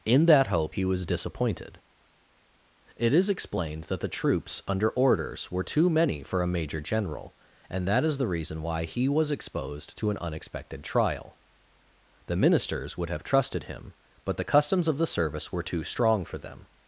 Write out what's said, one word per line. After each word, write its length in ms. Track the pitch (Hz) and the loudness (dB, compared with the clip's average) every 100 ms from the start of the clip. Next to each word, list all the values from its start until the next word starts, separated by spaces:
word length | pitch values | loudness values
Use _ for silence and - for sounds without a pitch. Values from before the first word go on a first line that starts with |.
In 200 | 110 131 | 4 4
that 220 | 165 143 113 | 8 6 6
hope 280 | 92 87 | 2 0
he 120 | - | 0
was 200 | 92 92 | 0 0
disappointed. 720 | 87 87 - - 123 90 - - _ _ _ _ _ _ _ _ _ _ _ | 0 -2 -2 -2 -2 -2 -8 -16 _ _ _ _ _ _ _ _ _ _ _
It 180 | - 117 | 0 4
is 160 | 147 196 | 4 2
explained 560 | 190 - 98 80 78 | -2 -2 -2 -2 -4
that 140 | 85 92 | -4 -2
the 100 | 98 | -2
troops 540 | - 147 92 - - - | 0 2 2 0 -6 -2
under 240 | 95 104 | 2 2
orders 600 | - 131 92 69 60 - | 4 4 4 0 -8 -4
were 120 | 90 | -4
too 240 | 92 143 175 | 0 2 4
many 340 | 160 165 76 | 4 2 -2
for 180 | 69 92 | -2 0
a 60 | 90 | 2
Major 340 | 87 76 80 | 0 -2 -4
General, 540 | 76 110 92 67 50 _ _ _ _ | -2 -2 -2 -6 -10 _ _ _ _
and 180 | 92 92 | -2 2
that 180 | 113 | 2
is 120 | 156 139 | 2 0
the 100 | 117 | 0
reason 360 | 85 80 80 | 0 -2 -4
why 220 | 80 82 | -2 -2
he 240 | 85 123 131 | -2 -2 0
was 220 | 143 151 | 0 0
exposed 680 | 151 - - 69 73 - - | -2 -4 -6 -6 -8 -12 -4
to 120 | 107 | -2
an 80 | 104 | -2
unexpected 680 | 82 78 - 67 - 73 | -4 -6 -8 -10 -10 -12
trial. 540 | - 123 104 73 - - _ _ _ _ _ _ _ _ - | -2 2 2 0 -8 -20 _ _ _ _ _ _ _ _ -4
The 100 | 87 | 2
Ministers 600 | 143 160 - 71 67 - | 4 4 0 -6 -6 -6
would 120 | 82 | -4
have 160 | 80 | -4
trusted 400 | - 135 135 85 | 0 0 2 -6
him, 280 | - 60 - - _ _ | -6 -12 -12 -20 _ _
but 140 | - 92 | -4 -4
the 80 | |
customs 420 | - 143 - 185 160 | 2 2 4 0 0
of 120 | 139 | 0
the 80 | 165 | -2
service 440 | - 80 76 - | 0 -2 -2 -4
were 120 | 90 | -4
too 200 | - 85 | -2 -4
strong 400 | 78 - 117 107 | -2 0 2 2
for 160 | 87 78 | -2 -8
them. 300 | - - - _ | -10 -16 -20 _